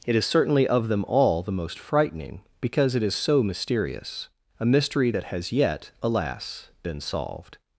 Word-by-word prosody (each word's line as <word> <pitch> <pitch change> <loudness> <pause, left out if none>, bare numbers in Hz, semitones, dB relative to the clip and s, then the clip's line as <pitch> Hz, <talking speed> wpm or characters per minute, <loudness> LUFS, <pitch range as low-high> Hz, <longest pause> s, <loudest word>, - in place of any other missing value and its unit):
It 120 - +1
is 110 - +3
certainly 145 -5 +4
of 120 -2 +2
them 105 -3 0
all 130 -10 +4
the 95 - -7
most 85 -3 -5
frightening, 150 - -1 0.2
because 130 +1 +1
it 125 - +1
is 100 -2 0
so 145 -3 +3
mysterious, 95 -6 -3 0.3
a 115 - -3
mystery 135 0 +3
that 110 - -3
has 90 0 -6
yet, - - 0
alas, - - -3
been 80 -4 -7
solved." - - -7
115 Hz, 170 wpm, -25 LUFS, 95-135 Hz, 0.3 s, certainly